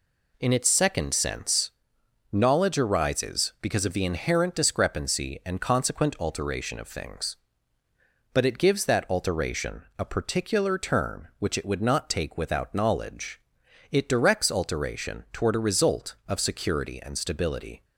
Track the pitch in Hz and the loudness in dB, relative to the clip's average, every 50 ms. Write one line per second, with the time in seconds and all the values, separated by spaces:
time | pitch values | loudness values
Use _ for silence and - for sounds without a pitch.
0 | _ _ _ _ _ _ _ _ - 127 123 120 - - - - 190 190 - - | _ _ _ _ _ _ _ _ 2 2 2 4 4 4 4 4 4 4 2 0
1 | 76 69 - - - 67 52 55 - - - - - - _ _ _ _ _ _ | -2 0 -2 0 0 -2 -4 -4 -4 -2 0 0 -2 -4 _ _ _ _ _ _
2 | _ _ _ _ _ _ - 101 110 127 139 165 190 196 156 143 127 104 101 85 | _ _ _ _ _ _ 2 4 4 4 4 4 2 2 2 0 2 2 2 2
3 | 76 73 71 - - - - - - - _ _ - - - 104 98 98 87 101 | 2 2 0 -2 -4 -4 -4 -4 -4 -4 _ _ -6 -2 0 0 0 0 0 0
4 | 95 87 87 - - 165 170 170 175 180 - - 147 - - - 98 90 - 78 | 0 0 -2 -2 0 2 4 4 2 2 0 0 0 0 2 2 2 2 2 -2
5 | 71 67 - - 69 65 69 - _ - 90 92 - - 123 127 - - - - | -2 -2 -2 -2 -4 -6 -8 -8 _ -6 -6 -4 0 2 2 2 2 -2 0 0
6 | 151 151 - - 87 80 - - 73 71 67 64 - - - 57 55 - - - | 0 0 0 -2 -4 -4 -2 -2 -4 -2 -2 -4 -4 -6 -8 -10 -12 -10 -10 -10
7 | - - 50 - - - - _ _ _ _ _ _ _ _ _ _ _ _ _ | -10 -10 -10 -8 -8 -10 -10 _ _ _ _ _ _ _ _ _ _ _ _ _
8 | _ _ _ _ _ _ _ 131 123 131 123 - - 185 202 202 - - 120 98 | _ _ _ _ _ _ _ 2 2 2 0 4 4 4 4 4 2 2 2 2
9 | - - 92 90 - 95 85 80 73 62 60 - - 60 52 58 - - _ - | 2 0 -2 0 0 0 0 0 0 -2 -2 -4 -6 -6 -8 -10 -18 -18 _ -8
10 | 98 - - 98 - - - 185 180 - - 208 196 196 190 185 - - 147 104 | -8 -2 -2 -4 -4 0 -4 -4 -2 0 0 0 2 0 -2 -2 0 2 2 2
11 | 69 57 50 50 - - _ _ 104 98 - - - 98 101 87 107 120 135 151 | 2 0 -6 -10 -16 -18 _ _ -2 -2 -2 -2 -2 -2 -2 0 2 2 2 2
12 | - _ - 98 80 - - - 80 - 85 71 65 - - 98 107 113 95 64 | 0 _ -4 -4 -4 -4 -4 -6 -2 0 0 -2 -2 -2 -2 0 2 2 2 0
13 | - - - - - - - _ _ _ _ _ _ _ _ - - _ - 139 | -2 -8 -10 -12 -12 -12 -12 _ _ _ _ _ _ _ _ -20 -12 _ -2 -2
14 | - - 131 117 131 185 214 - - - 117 98 82 - 85 76 73 62 57 - | 0 2 0 4 4 4 2 2 0 0 0 0 -2 -2 -2 -2 -2 -4 -6 -8
15 | - - 52 58 - _ - - 117 113 107 113 110 107 95 - 160 147 80 60 | -8 -8 -10 -10 -12 _ -6 0 0 2 2 2 0 2 2 4 4 4 2 0
16 | - - - _ _ - 101 - - - - - - 104 82 73 64 60 64 64 | -6 -14 -16 _ _ -4 -4 -2 -2 -4 -4 -2 -2 0 0 0 -2 -4 -8 -12
17 | - 69 71 - - - 80 76 90 80 67 64 - 53 57 - _ _ _ | -12 -10 -8 -6 -4 -4 -2 -2 -2 -2 -2 -4 -8 -12 -14 -16 _ _ _